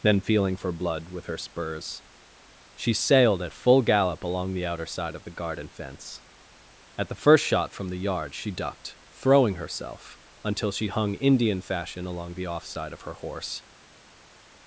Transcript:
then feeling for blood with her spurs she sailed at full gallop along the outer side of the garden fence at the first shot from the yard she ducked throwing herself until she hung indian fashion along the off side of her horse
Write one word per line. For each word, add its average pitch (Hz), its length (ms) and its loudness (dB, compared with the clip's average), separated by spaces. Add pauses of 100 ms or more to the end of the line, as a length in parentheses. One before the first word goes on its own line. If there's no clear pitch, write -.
then 104 180 6
feeling 98 340 2
for 90 160 -4
blood 82 380 -4
with 90 180 -10
her 80 100 -6
spurs 80 640 -8 (720)
she - 200 -2
sailed 117 480 4
at 87 120 -8
full 127 300 6
gallop 101 400 2
along 90 300 -2
the 90 120 -2
outer 85 220 -4
side 82 260 -6
of 80 120 -14
the - 40 -10
garden 82 400 -8
fence - 540 -14 (720)
at 101 120 -2
the - 60 -6
first 151 300 6
shot 87 280 0
from 95 160 -8
the 90 80 -6
yard 90 360 -2
she - 160 -8
ducked - 480 -8 (140)
throwing 131 440 4
herself - 600 -10 (280)
until 104 260 -2
she 107 160 -4
hung 101 280 0
indian 117 460 4
fashion 90 460 -6
along 87 280 -8
the 90 120 -6
off 85 180 -6
side 78 280 -8
of 80 80 -14
her 82 140 -10
horse - 500 -10 (1040)